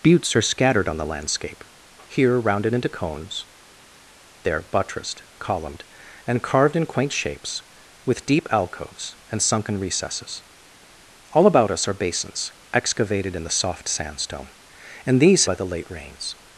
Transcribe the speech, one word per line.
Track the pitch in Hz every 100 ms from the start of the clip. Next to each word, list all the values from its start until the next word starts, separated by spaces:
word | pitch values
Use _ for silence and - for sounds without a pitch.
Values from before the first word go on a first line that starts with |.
Buttes | 151 170 -
are | 120
scattered | - - 131 107 90
on | 78
the |
landscape, | 76 76 73 - 76 - - - - - -
here | - 127 123
rounded | 110 101 107
into | 123 -
cones, | - 85 73 82 - - - - - - - - - - -
there | 95 78 -
buttressed, | 101 - - - - - -
columned, | - 90 76 73 - - - -
and | - 120
carved | - 135 147 165
in |
quaint | 160 - 139
shapes, | - - 69 - - - - - -
with | - 120
deep | - 147 -
alcoves | 110 90 - - - - - -
and | 110
sunken | - 113 101 101
recesses. | 95 - 76 - - - - - - - - - - - -
All | 151 196
about | 151 104
us | 87 -
are |
basins, | 98 90 - - - - - -
excavated | 123 - - 101 101 95
in | 87
the | 82
soft | - 92 85 -
sandstone; | - 76 73 - 71 69 - - - - -
and | - 127
these | 165 190
by | -
the | 90 92
late | 85 76
rains. | 85 71 69 - - -